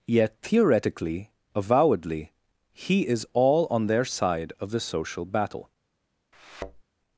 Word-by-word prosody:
Yet, 110 -2 +2
theoretically, 105 - +1 0.2
avowedly, 80 -5 +2 0.4
he 185 -1 0
is 120 -3 -2
all 140 +7 +4
on 115 -2 0
their 110 +4 +2
side 90 -10 -2
of 100 - -8
the 115 - -1
social 85 -4 -5
battle. 100 +2 -4
110 Hz, 110 wpm, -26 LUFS, 90-120 Hz, 0.4 s, all